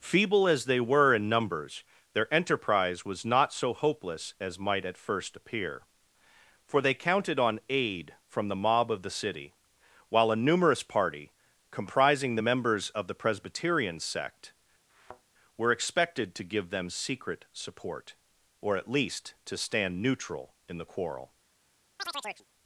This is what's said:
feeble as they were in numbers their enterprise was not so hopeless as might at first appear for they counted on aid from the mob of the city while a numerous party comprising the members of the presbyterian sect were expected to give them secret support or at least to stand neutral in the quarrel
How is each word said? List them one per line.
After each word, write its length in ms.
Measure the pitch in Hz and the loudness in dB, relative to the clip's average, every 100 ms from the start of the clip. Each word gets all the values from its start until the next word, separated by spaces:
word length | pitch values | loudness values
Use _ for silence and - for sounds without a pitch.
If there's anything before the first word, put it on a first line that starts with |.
feeble 460 | - 180 208 202 190 | 2 2 4 4 4
as 180 | 143 | 2
they 140 | 120 127 | 2 0
were 340 | 117 143 139 | 4 6 6
in 160 | 113 104 | 4 4
numbers 540 | 117 107 82 69 - _ _ _ | 2 0 -4 -8 -14 _ _ _
their 200 | 107 110 | -2 2
enterprise 720 | 156 170 143 - 101 90 87 | 0 2 -2 2 2 2 -2
was 180 | 101 90 | -8 -8
not 300 | 113 123 147 | 2 2 2
so 180 | - 127 | 0 -4
hopeless 600 | 113 151 151 90 80 - - | 0 -2 -2 -8 -8 -12 -8
as 200 | 95 87 | -8 -4
might 240 | 101 98 | -2 -2
at 140 | 92 92 | -2 -10
first 380 | - 98 - | -4 -4 -6
appear 480 | - - 113 85 67 _ _ _ _ _ _ _ _ | -16 -10 -6 -6 -8 _ _ _ _ _ _ _ _
for 160 | _ 143 | _ 2
they 140 | 135 | 2
counted 440 | 131 170 196 180 139 | 0 2 0 0 2
on 220 | 120 110 - | 2 0 -2
aid 460 | 135 117 90 76 - _ | -2 -2 -4 -10 -20 _
from 200 | - 104 | -4 -2
the 80 | |
mob 340 | 95 104 117 117 | 0 2 4 2
of 140 | 107 | -2
the 80 | 92 | -4
city 420 | - 107 80 71 _ _ _ _ _ _ | -4 -6 -6 -14 _ _ _ _ _ _
while 220 | 113 113 | 4 4
a 40 | |
numerous 480 | 110 131 175 175 123 | 4 4 4 4 2
party 480 | - 107 90 73 73 _ _ _ _ | 0 2 2 -2 -16 _ _ _ _
comprising 680 | - 98 139 135 143 131 | -10 -2 4 6 4 0
the 60 | 113 | 0
members 520 | 110 127 117 104 - | 2 2 2 0 -2
of 180 | 107 95 | -6 -8
the 60 | |
presbyterian 840 | 98 113 101 95 - 165 165 104 80 | -2 -2 -2 -8 -6 -2 -2 -2 -6
sect 560 | - 82 67 _ - _ _ _ _ _ _ - _ _ _ - | -8 -6 -8 _ -20 _ _ _ _ _ _ -20 _ _ _ -2
were 120 | 113 | 2
expected 640 | 117 - - 170 - 98 | 2 0 0 0 -2 -6
to 100 | - | -6
give 260 | 90 104 87 | -4 -4 -2
them 180 | 95 90 | -6 -4
secret 560 | - - 131 - 85 - | -8 -8 -6 -6 -10 -12
support 600 | - - - 92 69 - - _ _ _ _ | -14 -14 -10 -10 -10 -14 -20 _ _ _ _
or 160 | 104 98 | -2 -2
at 140 | - | -2
least 440 | 139 123 - - _ | -2 -2 -6 -14 _
to 120 | - 120 | -12 -8
stand 420 | - 113 95 87 | -4 -2 -2 -2
neutral 540 | 123 131 - 73 65 _ - | -2 -2 -6 -10 -12 _ -14
in 100 | 87 | -12
the 80 | 82 | -10
quarrel 460 | - 85 65 65 _ _ _ _ _ _ - 349 285 214 - _ _ | -8 -6 -8 -14 _ _ _ _ _ _ -14 -12 -10 -12 -14 _ _